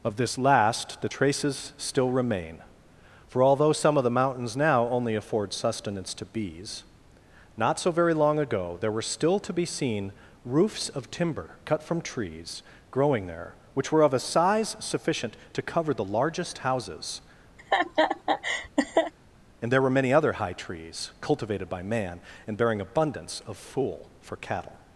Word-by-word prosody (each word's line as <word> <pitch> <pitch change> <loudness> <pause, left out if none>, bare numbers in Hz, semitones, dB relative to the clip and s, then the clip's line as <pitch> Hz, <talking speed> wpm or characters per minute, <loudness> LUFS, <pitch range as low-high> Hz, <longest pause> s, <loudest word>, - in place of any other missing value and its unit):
Of 115 -2 -2
this 120 +1 -1
last 130 -4 +4
the - - -2
traces 140 +1 0
still 130 -2 +1
remain, 105 -11 -1 0.7
for 130 +1 +3
although 150 +3 +6
some 150 -1 +4
of 135 - +4
the 120 - +3
mountains 125 -2 0
now 135 -5 +4
only 120 -2 0
afford 105 -2 -2
sustenance 110 -5 -3
to - - -10
bees, 95 -6 -8 0.7
not 155 - +2
so 185 - +2
very 170 0 +4
long 150 0 +4
ago 90 -11 -2
there 110 +1 -1
were 115 - -2
still 150 - +2
to 205 - -8
be 175 -2 0
seen 105 -11 -3 0.3
roofs 165 - +2
of 135 -5 -9
timber 170 -4 -4
cut 155 0 0
from 170 +2 -2
trees 85 - -8 0.3
growing 130 -8 +2
there, 85 +1 -12 0.2
which 135 +2 -2
were 155 0 +6
of 150 -3 +6
a 125 - +3
size 215 - +2
sufficient - - -2 0.2
to - - -3
cover 165 -5 -1
the - - -4
largest 165 - -1
houses; 130 -5 -3 2.4
and 115 +2 -2
there 130 - +7
were 135 -1 +4
many 135 0 +3
other 155 +1 +6
high - - -4
trees, 80 0 -9
cultivated 105 -10 -2
by 95 -1 -7
man 95 -4 -4 0.3
and 110 -2 -6
bearing 115 -2 +2
abundance 150 +6 -2
of - - -12
fool - - -5
for - - -12
cattle. - - -7
130 Hz, 160 wpm, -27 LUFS, 110-150 Hz, 2.4 s, there